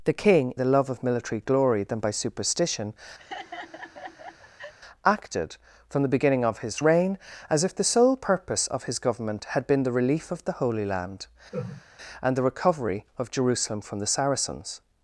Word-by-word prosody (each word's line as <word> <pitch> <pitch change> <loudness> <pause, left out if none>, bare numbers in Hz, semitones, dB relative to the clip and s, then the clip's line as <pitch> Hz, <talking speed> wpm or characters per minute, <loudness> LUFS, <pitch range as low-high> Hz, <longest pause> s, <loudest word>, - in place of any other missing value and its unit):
The 155 - +2
king, 155 -12 +4
the 130 0 -2
love 135 0 +4
of 125 -3 -7
military 120 -3 -2
glory 130 -3 +2
than 115 +4 -5
by 110 -1 -1
superstition, 105 +2 -1 2.1
acted, - - 0 0.3
from 140 - -1
the 140 0 0
beginning 135 -2 +3
of 115 -3 0
his 115 +2 -6
reign, 170 +6 +4 0.3
as 155 +3 +3
if 190 - -2
the 200 - -1
sole 245 +6 +6
purpose 190 -7 0
of 135 - -6
his 125 -2 -4
government 110 -4 -3
had 135 -3 -3
been 140 -1 +3
the 130 -2 -1
relief 135 +8 0
of 175 -2 -7
the 185 -6 -4
Holy 110 -4 -1
Land, 95 -3 -6 1.0
and 130 +1 0
the - - +2
recovery 130 - 0
of 125 -4 -5
Jerusalem 120 -5 0
from 105 0 -9
the 105 - -5
Saracens. 135 +1 -1
130 Hz, 165 wpm, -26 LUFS, 110-150 Hz, 2.1 s, sole